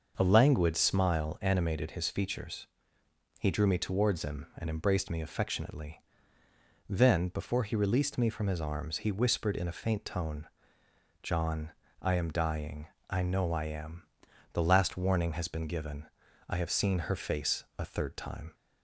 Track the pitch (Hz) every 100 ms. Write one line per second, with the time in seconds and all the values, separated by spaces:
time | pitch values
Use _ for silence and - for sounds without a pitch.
0 | _ - 92 107 139 117 85 80 - 95
1 | 92 82 78 78 95 92 85 78 76 87
2 | - - 95 - - - - _ _ _
3 | _ _ _ _ 117 - 101 90 - 95
4 | 104 87 73 71 73 - 82 80 101 98
5 | - 82 78 - 104 - 80 76 76 -
6 | _ _ _ _ _ _ _ _ - 98
7 | 127 87 90 92 - 123 110 110 98 123
8 | 143 - 117 - 101 90 76 76 76 -
9 | 110 98 120 - 107 - 87 - 113 110
10 | - 90 80 76 76 _ _ _ _ _
11 | _ _ - 85 80 80 76 - _ -
12 | 92 90 82 82 80 78 76 76 76 _
13 | - 92 90 95 87 82 78 78 78 85
14 | - _ - - _ 87 85 95 92 -
15 | 92 92 85 80 82 82 80 80 76 73
16 | 76 _ _ _ - 87 85 - 101 90
17 | 78 92 - 76 73 - - - 80 -
18 | 71 - - 71 76 _ _ _